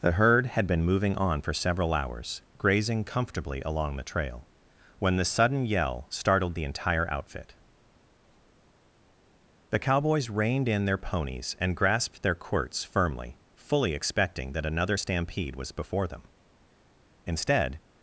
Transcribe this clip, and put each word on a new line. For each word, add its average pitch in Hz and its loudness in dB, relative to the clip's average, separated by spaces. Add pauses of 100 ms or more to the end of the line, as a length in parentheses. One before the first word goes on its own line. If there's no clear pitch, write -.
The 87 4
herd 117 4
had 113 0
been 82 2
moving 95 2
on 90 0
for 82 -4
several 87 0
hours, 62 -6 (160)
grazing 107 2
comfortably 78 -4
along 76 -2
the 67 -8
trail, 65 -6 (500)
when 92 4
the 92 2
sudden 123 2
yell 73 0
startled 92 2
the 85 -4
entire 82 -2
outfit. - -10 (2250)
The 110 0
cowboys 143 2
reined 113 0
in 104 2
their 98 2
ponies 69 -4
and 92 0
grasped 104 0
their 90 2
quirts - -4
firmly, 64 -2 (160)
fully 127 0
expecting 73 -2
that 76 -2
another 85 0
stampede 87 -4
was 67 -8
before 95 -4
them. - -10 (1040)
Instead 82 0 (220)